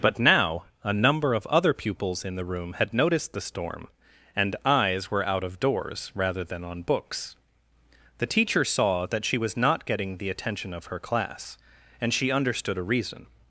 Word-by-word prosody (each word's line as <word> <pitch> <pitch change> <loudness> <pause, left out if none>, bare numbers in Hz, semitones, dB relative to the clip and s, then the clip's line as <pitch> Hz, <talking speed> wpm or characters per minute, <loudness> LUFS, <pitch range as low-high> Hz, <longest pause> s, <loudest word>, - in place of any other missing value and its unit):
But - - +4
now - - +6 0.2
a 100 - 0
number 135 +5 +4
of 110 - -3
other 165 0 +5
pupils 95 -6 -4
in 95 -1 -6
the 90 - -4
room 90 -1 -6
had 105 0 0
noticed 160 +5 +2
the - - -5
storm, - - -7 0.5
and 100 -1 +2
eyes 95 -9 +3
were 100 -1 +1
out 95 -1 0
of 90 0 -7
doors 135 0 -2
rather 95 -1 -1
than 90 0 -9
on 85 0 -9
books. - - -3 0.8
The - - 0
teacher 220 0 +3
saw 90 -1 +2
that 110 +2 -3
she 130 - +2
was 115 -2 -2
not 135 +7 +2
getting 95 -3 -3
the 95 +1 -5
attention 95 -1 -5
of 85 - -10
her - - -7
class, - - -4 0.4
and 120 0 0
she 130 +3 +2
understood 125 -7 0
a 90 - -3
reason. 115 -2 -2
100 Hz, 185 wpm, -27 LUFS, 95-125 Hz, 0.8 s, now